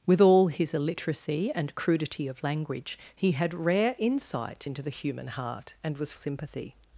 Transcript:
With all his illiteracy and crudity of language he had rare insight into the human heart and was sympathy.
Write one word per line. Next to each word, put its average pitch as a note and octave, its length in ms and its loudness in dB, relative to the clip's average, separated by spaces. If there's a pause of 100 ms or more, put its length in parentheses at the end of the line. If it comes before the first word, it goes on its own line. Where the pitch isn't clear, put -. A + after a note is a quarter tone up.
With F3+ 140 6
all F#3+ 280 10
his D#3 260 -2
illiteracy D#3+ 800 -2
and D3 220 -6
crudity D#3 520 0
of C3 160 -8
language D3 540 -4 (180)
he F#3+ 160 2
had E3 220 0
rare F#3 460 2
insight A3 680 -2
into C#3 160 -6
the C#3 100 -6
human B2+ 360 -6
heart A#2+ 560 -8
and D3+ 140 -4
was C#3+ 180 -6
sympathy. - 600 -8 (220)